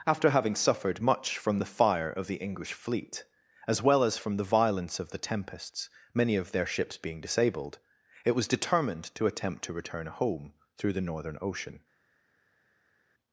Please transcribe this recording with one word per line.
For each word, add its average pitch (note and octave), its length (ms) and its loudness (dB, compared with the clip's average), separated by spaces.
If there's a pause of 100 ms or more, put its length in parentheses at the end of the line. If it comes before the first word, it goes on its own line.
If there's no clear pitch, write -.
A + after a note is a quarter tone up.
After D#3 240 6
having A2 240 4
suffered G#2 480 2
much - 340 2
from G2+ 240 0
the F#2+ 80 0
fire F2 440 2
of F#2+ 180 -4
the G2 80 -2
English F#2+ 380 -6
fleet, - 520 -6 (400)
as A2 160 2
well C#3 220 6
as A2 120 2
from G2+ 200 -4
the G2+ 80 -2
violence G2+ 560 2
of E2+ 100 -6
the - 80 -8
tempests, - 720 -8 (240)
many A#2 220 2
of F2+ 160 -2
their F2+ 160 0
ships - 300 -2
being D#2+ 220 -8
disabled, D#2 600 0 (440)
it A#2+ 120 2
was A#2+ 120 0
determined B2 720 0
to A2 100 0
attempt - 380 -2
to F2 100 -10
return E2 340 -8
home D#2+ 440 -4 (240)
through G#2 160 -2
the F#2 100 -2
Northern D#2+ 380 -6
Ocean. F#2 400 -6 (1500)